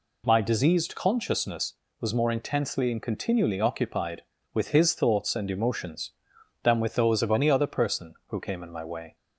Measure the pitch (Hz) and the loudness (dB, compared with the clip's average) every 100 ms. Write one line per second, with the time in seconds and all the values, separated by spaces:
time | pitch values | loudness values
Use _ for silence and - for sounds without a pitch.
0 | _ _ 117 113 107 110 143 180 - - | _ _ 2 2 4 2 4 2 -2 -2
1 | 180 240 - - - 87 - _ _ _ | 0 0 -2 -2 -2 -6 -8 _ _ _
2 | 110 117 117 117 - 143 143 - 123 113 | -2 0 0 0 -2 -2 -2 0 0 0
3 | - 107 - 233 143 95 117 - 113 101 | -4 -4 0 2 2 2 0 0 -4 -2
4 | 85 85 _ _ _ 110 - 147 165 - | -4 -8 _ _ _ -4 2 4 4 2
5 | 127 104 - 117 98 95 117 117 87 78 | 2 2 -2 -4 -4 -2 -2 -2 -8 -10
6 | - _ _ _ _ _ 120 117 110 - | -14 _ _ _ _ _ 2 2 0 2
7 | 113 110 107 110 147 135 143 - 95 - | 2 2 2 2 2 2 0 0 0 -2
8 | 82 - _ 98 - 90 85 82 80 82 | -10 -18 _ -8 -6 -8 -8 -10 -8 -8
9 | 82 _ _ | -10 _ _